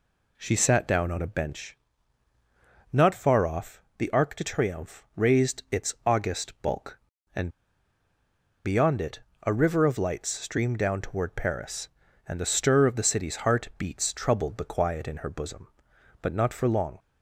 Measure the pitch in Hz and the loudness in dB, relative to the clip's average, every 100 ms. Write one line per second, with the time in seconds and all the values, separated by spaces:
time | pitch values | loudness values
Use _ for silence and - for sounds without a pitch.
0 | _ _ _ _ - 113 - 123 - 90 | _ _ _ _ -2 0 4 2 4 0
1 | 87 85 82 - 78 71 - _ _ _ | 0 -2 -4 -4 -4 -8 -16 _ _ _
2 | _ _ _ _ _ _ _ _ _ 131 | _ _ _ _ _ _ _ _ _ 4
3 | 175 - 139 123 82 82 - - _ _ | 4 4 4 4 4 -2 -8 -20 _ _
4 | - 123 151 - - - 107 82 87 - | 0 2 0 -2 -6 0 -2 -2 -12 -16
5 | _ - 113 131 131 - _ 98 - - | _ 0 4 6 4 -2 _ -4 -4 -2
6 | - 113 98 87 - - 76 - - - | 0 2 0 -6 -8 -6 -4 -4 -8 -20
7 | _ _ _ - 90 - _ _ _ _ | _ _ _ -6 -6 -8 _ _ _ _
8 | _ _ _ _ _ _ 90 101 160 131 | _ _ _ _ _ _ -2 2 2 2
9 | 80 - - _ - 107 160 165 156 123 | -4 -8 -20 _ -2 2 2 4 2 2
10 | 92 78 - - - 117 120 117 98 98 | -2 -2 -6 -8 -4 -2 0 0 0 -2
11 | - 95 87 - 95 67 - - - _ | -4 -4 -4 -2 -2 -4 -8 -12 -12 _
12 | _ _ - 87 87 - - 135 135 123 | _ _ -10 -6 -2 0 4 6 4 2
13 | - 107 85 - - 120 - - 92 - | 0 -2 -4 -2 0 0 -2 -8 -8 -4
14 | - - - 110 76 107 - - 87 80 | -6 -4 0 0 0 -6 -8 -2 0 -2
15 | 76 76 82 78 73 - - _ _ _ | -8 -8 -10 -8 -10 -10 -20 _ _ _
16 | _ _ - 87 120 - 127 110 82 - | _ _ -6 -2 -2 0 0 0 -2 -8
17 | _ _ | _ _